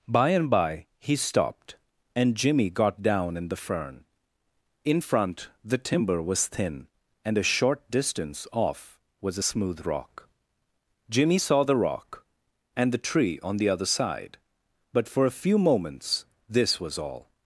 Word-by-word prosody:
By 120 +4 +4
and 180 -5 +3
by 80 -7 +1
he 145 - 0
stopped 135 - -1 0.4
and 125 -1 +3
Jimmy 130 -2 +3
got 100 +2 0
down 95 -5 0
in 85 0 -7
the - - -4
fern. - - -7 0.8
In 150 +3 +2
front, 100 - -1
the 130 +4 0
timber 95 -8 0
was 95 +2 +1
thin 75 - -6 0.4
and 110 0 0
a 100 - +1
short 135 +8 +3
distance 80 - -2
off - - -3 0.2
was 95 0 -4
a 100 - -2
smooth 90 -6 -1
rock. - - -6 0.8
Jimmy 145 +10 +4
saw 145 -6 +4
the 140 -1 +3
rock - - -3 0.5
and 125 +1 +2
the 120 - 0
tree 120 - 0
on 95 +4 -4
the 105 0 +2
other 95 -2 -1
side, - - -1 0.6
but 120 -2 +2
for 135 +2 +2
a 130 - +2
few 180 - +2
moments 85 - +1 0.2
this 120 -1 +3
was - - -6
all. - - -9
110 Hz, 160 wpm, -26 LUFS, 95-135 Hz, 0.8 s, By